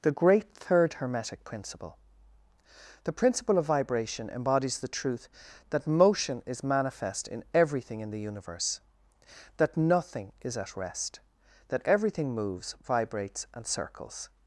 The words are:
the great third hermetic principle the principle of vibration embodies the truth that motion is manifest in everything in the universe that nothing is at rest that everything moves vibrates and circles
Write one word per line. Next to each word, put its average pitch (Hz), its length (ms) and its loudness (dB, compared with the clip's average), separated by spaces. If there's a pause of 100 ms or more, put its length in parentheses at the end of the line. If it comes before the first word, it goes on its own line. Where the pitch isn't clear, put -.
the 151 80 4
great 185 440 4
third 170 400 4
hermetic 123 480 -6
principle - 520 -12 (1080)
the - 80 -2
principle 226 480 4
of 156 60 0
vibration 123 640 0
embodies 131 480 0
the 127 80 -6
truth - 420 -4 (400)
that 151 160 -2
motion 160 640 4
is 123 160 -8
manifest 135 640 -2
in - 160 -10 (100)
everything 143 460 2
in 107 100 -8
the 107 120 -6
universe 101 580 -8 (760)
that - 180 2
nothing 160 560 0 (100)
is 123 140 -8
at 98 220 -8
rest - 420 -8 (480)
that 127 160 -4
everything 180 500 0
moves 98 460 -6
vibrates 113 760 -4
and 117 120 -14
circles - 640 -10 (160)